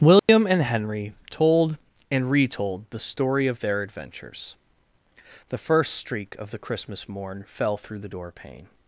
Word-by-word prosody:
William 205 +7 +8
and 185 -4 +3
Henry 105 -4 -4 0.2
told 160 0 +3 0.3
and 130 -2 0
retold 105 -8 0
the 115 - -10
story 135 +3 0
of 125 -2 -2
their 100 -1 -2
adventures. 100 +1 -12 0.9
The - - -6
first 160 -2 +3
streak 105 -6 -3
of 105 - -11
the 110 - -9
Christmas 105 -2 -7
morn 100 -1 -10
fell 105 0 -3
through 105 0 -13
the 100 0 -12
door 90 -2 -11
pane. - - -19
115 Hz, 155 wpm, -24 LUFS, 100-145 Hz, 0.9 s, William